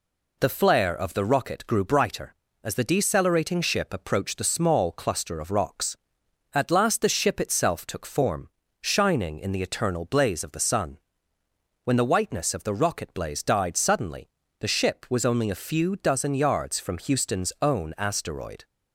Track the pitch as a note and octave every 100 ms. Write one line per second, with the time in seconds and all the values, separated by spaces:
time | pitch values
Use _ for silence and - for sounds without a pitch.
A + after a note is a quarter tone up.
0 | _ _ _ _ C#3 - G3 C#3+ F#2 E2+
1 | F#2 - G2+ C3+ - D#2+ - A2 F#2 C#3+
2 | A2+ - C2+ _ _ _ - A#2 A#2+ F#3
3 | G3 G3+ F#3 E3+ D#3 F3 D#3+ - D#2+ G2
4 | - G#2+ F#2+ - G#2+ - E3+ C#3 F2 -
5 | - F#2+ - E2 D#2+ G2+ E2+ - - -
6 | _ _ _ _ _ C#3+ C#3 F3 A3 -
7 | G#3 - G3+ - - - G#2 E2+ - -
8 | - - B2+ D2 C2+ _ _ _ - -
9 | G3+ D3+ E2+ D#2 G2 F#2+ F2+ - G#2+ F2
10 | E2+ C#3 C3 E2 D#2+ - - A#2 D#2 C#2+
11 | _ _ _ _ _ _ _ _ - B2
12 | B2 F#3 A3 F2+ - F2+ - G2+ E3 -
13 | - - D#2+ D2 - G#2+ F2+ - - G#2+
14 | F#2 C2+ - _ _ _ A2 - A#3 -
15 | - B2 B2 A#2+ A2 F#2 - D#3 F3 G3
16 | E3 C3+ D3 C3+ C#3+ F#2+ C#2 - - F2
17 | - C3+ - F#2+ F#2 - C#3+ A#2+ D#2 -
18 | G2+ G2+ - C#2 A1 G1+ - _ _